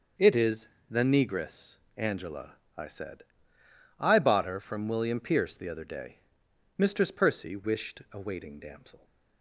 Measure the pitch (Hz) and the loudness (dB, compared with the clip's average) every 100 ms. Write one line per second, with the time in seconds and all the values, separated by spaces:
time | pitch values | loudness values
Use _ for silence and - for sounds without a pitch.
0 | _ - 202 120 113 110 - _ _ 113 | _ 4 6 6 2 0 -10 _ _ 0
1 | 127 139 113 95 78 - - - _ - | 4 4 4 -2 -6 -10 -16 -18 _ -6
2 | 110 95 90 73 67 - _ - 76 - | -4 -4 -6 -10 -12 -20 _ -12 -12 -10
3 | 76 - - _ _ _ _ - _ _ | -12 -12 -20 _ _ _ _ -20 _ _
4 | 156 214 131 101 90 95 - 107 107 113 | 4 6 6 4 2 -8 -8 -6 -2 -2
5 | 117 120 117 156 85 - 90 80 78 73 | 0 -2 0 0 0 -6 -8 -8 -8 -10
6 | 64 - _ _ _ _ _ - 196 - | -10 -16 _ _ _ _ _ 0 0 2
7 | 185 - 185 - - 98 101 110 - - | -2 2 0 0 -10 -6 -4 -4 -6 -14
8 | - 104 98 90 - 73 76 71 - - | -16 -10 -8 -8 -10 -14 -16 -18 -20 -20
9 | _ _ _ _ | _ _ _ _